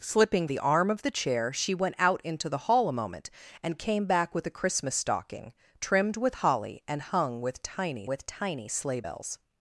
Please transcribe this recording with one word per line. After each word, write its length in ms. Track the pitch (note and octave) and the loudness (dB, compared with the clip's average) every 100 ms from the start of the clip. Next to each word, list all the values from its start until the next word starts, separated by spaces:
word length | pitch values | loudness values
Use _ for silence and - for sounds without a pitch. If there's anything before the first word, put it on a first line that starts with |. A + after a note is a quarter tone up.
Slipping 440 | - G#3+ G#3+ F#3+ D#3+ | 2 4 6 4 0
the 120 | C3+ | 0
arm 320 | C3+ D#3 F#3+ | 4 4 4
of 140 | G#3+ | 2
the 60 | C#4 | -2
chair, 440 | - D3 A#2+ A#2 | -2 0 2 0
she 200 | C#3 - | -2 -2
went 220 | F3+ F#3 - | 0 0 4
out 220 | F3+ F#3 | 2 2
into 280 | - D#3+ D#3+ | -4 -6 -4
the 80 | C3+ | -2
hall 320 | - B3 G#3 | 4 4 4
a 20 | |
moment, 380 | B2 G#2+ F2 - - - - | 0 -2 -6 -14 -20 -20 -8
and 140 | E3 D#3+ | -6 -4
came 260 | - G#3 | -2 0
back 300 | G3 F3 E3+ | 2 2 2
with 120 | E3+ D#3+ | -2 -4
a 40 | |
Christmas 440 | - F#3 - C#3 | -2 -2 -2 -2
stocking, 600 | - - G2+ - G2+ G#2+ _ _ _ | -4 -2 -2 -4 -14 -14 _ _ _
trimmed 380 | - F#3+ G#3 A3 | 2 2 2 0
with 180 | B3+ - | -2 2
holly 480 | E3 B2 G#2 - - | 2 4 0 -10 -6
and 140 | D3 | -6
hung 400 | - F#3+ C#3+ A#2+ | 0 0 0 -2
with 220 | B2 - | -4 -6
tiny 440 | - - F#3 B2 | -10 -4 -4 -4
with 200 | G2+ C3+ - | -6 -6 -8
tiny 420 | - G3+ C#3+ A2 | -6 -6 -6 -6
sleigh 360 | - C#3+ B2+ | -4 -2 -2
bells. 400 | G2 - - - _ _ | -4 -10 -10 -12 _ _